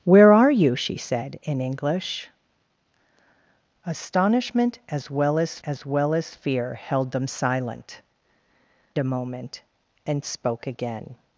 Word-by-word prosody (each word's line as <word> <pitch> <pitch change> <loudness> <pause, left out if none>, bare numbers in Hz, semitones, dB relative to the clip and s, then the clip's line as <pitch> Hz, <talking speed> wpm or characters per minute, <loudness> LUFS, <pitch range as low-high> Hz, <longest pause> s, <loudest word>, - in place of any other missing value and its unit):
"Where 205 +3 +11
are 235 +6 +8
you?" 170 - +4
she 140 - -3
said 125 +2 -5
in 145 -4 -3
English. 145 +7 -3 1.6
Astonishment 235 +8 0
as 150 -2 -6
well 145 +2 +1
as 165 0 -2
as 145 -2 -7
well 145 +2 0
as 165 0 -2
fear 125 -3 -3
held 130 -2 -3
them 130 0 -2
silent. 125 - -4 0.9
A 145 - 0
moment, 125 -1 -6 0.5
and 145 -1 -3
spoke 120 +1 -5
again. 120 -1 -8
145 Hz, 120 wpm, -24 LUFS, 130-165 Hz, 1.6 s, Where